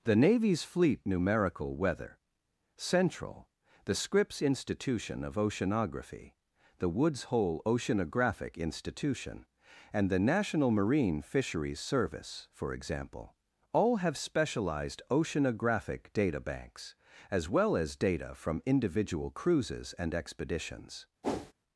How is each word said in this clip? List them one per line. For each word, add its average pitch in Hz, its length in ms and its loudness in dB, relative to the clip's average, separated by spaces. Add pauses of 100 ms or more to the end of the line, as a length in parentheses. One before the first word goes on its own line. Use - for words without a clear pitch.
The 107 120 6
Navy's 196 480 6
Fleet 170 420 2
Numerical 92 680 0
Weather 73 420 -2 (580)
Central, - 760 -2 (360)
the 101 80 0
Scripps - 480 0
Institution 113 840 -2
of 71 120 -8
Oceanography, 101 1000 -2 (460)
the 90 100 0
Woods 127 340 0
Hole 95 460 0
Oceanographic 113 880 0
Institution, 82 920 -6 (480)
and 101 160 2
the 92 120 4
National 147 500 2
Marine 101 500 2
Fisheries 78 600 -4
Service, - 720 -4
for 67 200 -6
example, 65 640 -8 (380)
all 220 240 2
have 175 200 -2
specialized 85 920 -2
oceanographic 117 1000 0
data 90 260 2
banks, 64 560 -10 (340)
as 85 200 0
well 175 260 2
as 78 220 -2
data 76 400 0
from 78 280 -4
individual 98 680 0
cruises 95 680 -2
and 85 160 -2
expeditions. - 960 -6 (680)